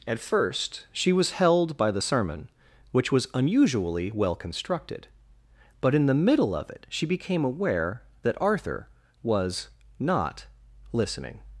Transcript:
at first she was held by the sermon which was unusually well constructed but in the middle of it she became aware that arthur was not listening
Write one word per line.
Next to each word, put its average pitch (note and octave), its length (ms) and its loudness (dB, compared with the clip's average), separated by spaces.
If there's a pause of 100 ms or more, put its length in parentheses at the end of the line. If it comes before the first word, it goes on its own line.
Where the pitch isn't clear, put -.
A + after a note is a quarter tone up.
at A2+ 120 -4
first - 720 -2
she - 220 0
was F3+ 180 2
held E3+ 460 2
by G#2+ 160 2
the G2 100 -2
sermon E2+ 500 -2 (420)
which B2 200 2
was C3 220 2
unusually B2 760 2
well G2+ 240 0
constructed - 720 -8 (760)
but C3 140 4
in D3 100 6
the C3+ 80 4
middle D#3 400 4
of - 160 -6
it - 200 -18
she - 160 -4
became F3 380 -2
aware B2 580 -2 (200)
that - 180 0
arthur F3+ 480 -2 (340)
was F#2+ 480 -2 (280)
not C3 480 -2 (460)
listening G2 480 -4 (200)